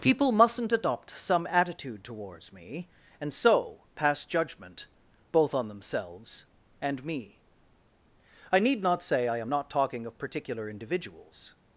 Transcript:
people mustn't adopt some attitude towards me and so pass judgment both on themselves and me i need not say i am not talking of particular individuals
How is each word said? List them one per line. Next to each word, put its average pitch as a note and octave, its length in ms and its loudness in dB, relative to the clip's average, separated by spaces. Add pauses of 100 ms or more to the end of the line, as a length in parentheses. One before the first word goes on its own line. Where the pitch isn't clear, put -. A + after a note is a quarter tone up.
people C4 300 4
mustn't A3+ 400 4
adopt E3 400 0
some E3+ 340 0
attitude E3 600 -2
towards G2+ 500 -12
me G#2 340 -12 (320)
and D3 140 -4
so B2+ 520 2 (100)
pass D3 280 2
judgment C#3 640 -4 (420)
both D#3 240 4
on B2 140 0
themselves G2+ 760 -6 (340)
and C#3 240 -4
me C#3 380 -10 (1080)
i F#3+ 100 4
need A3+ 220 2
not F3+ 200 2
say B2 260 2
i A#2 120 -2
am A2+ 120 -4
not C#3+ 220 -2
talking C3 340 0
of A#2 140 -12
particular B2+ 500 -6
individuals G#2+ 880 -8 (200)